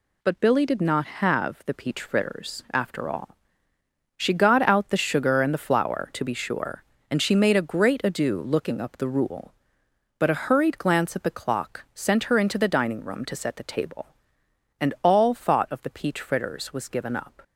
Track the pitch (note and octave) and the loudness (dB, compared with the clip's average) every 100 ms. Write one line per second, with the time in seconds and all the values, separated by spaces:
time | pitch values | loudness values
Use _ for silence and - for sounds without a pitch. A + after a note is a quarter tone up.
0 | _ _ G3 F#3 A3 C4 C#4+ A#3+ E3 D3+ | _ _ -4 2 2 4 2 0 2 2
1 | D3+ - F#3+ C3+ F#2 - - - B2+ - | -2 -2 0 2 -2 -6 -8 -6 -6 -8
2 | - A2+ - - - - - C3 B2 G#2+ | -2 -2 -2 -8 -12 -14 -4 -4 -4 -8
3 | D#2 - - _ _ _ _ _ _ _ | -6 -8 -10 _ _ _ _ _ _ _
4 | _ _ - F3+ G3+ B3+ B3+ G3 - D3 | _ _ -2 4 4 6 4 4 2 -4
5 | - D3+ C3 C3 C3+ D3+ - B2 C2+ - | 0 0 2 2 2 -2 0 0 0 -4
6 | - - B2+ A#2+ - - - - _ _ | -8 -6 -4 -4 -4 -4 -6 -10 _ _
7 | _ D3+ - G3 G#3+ G3+ D#3+ E3+ A3 C4+ | _ -2 2 4 6 4 0 2 2 2
8 | G3+ F3 C#3+ F#2+ F#2 D3+ - A#2+ A#2 - | -2 0 0 0 0 0 0 -6 -8 -6
9 | C3 C3+ - - - _ _ _ _ _ | -2 0 -2 -6 -14 _ _ _ _ _
10 | _ _ D#3 D3+ - C4 D#4+ - F#3+ E3+ | _ _ 0 0 2 4 4 0 2 2
11 | E3+ F#3+ E3+ - - G#2+ D#2+ - _ - | 2 -4 -6 -6 -2 -2 -4 -14 _ -6
12 | - G#3+ - A#3 G3+ G3+ G#3 C#3+ A#2+ A2 | 0 0 2 0 2 0 0 2 0 -4
13 | G2 - C3 - A#2+ - - - - - | -10 -10 -10 -6 -8 -8 -8 -6 -6 -10
14 | - _ _ _ _ _ _ _ D3 - | -16 _ _ _ _ _ _ _ -4 0
15 | F3+ G3+ A3+ A#3+ - C3+ - C#3 - - | 4 4 4 0 0 0 0 -6 -10 -8
16 | D3 - - C3 A#2+ - - C3+ - B2+ | -8 -8 -4 -4 -4 -10 -10 -10 -6 -6
17 | A#2 A#2+ - - _ | -4 -6 -8 -20 _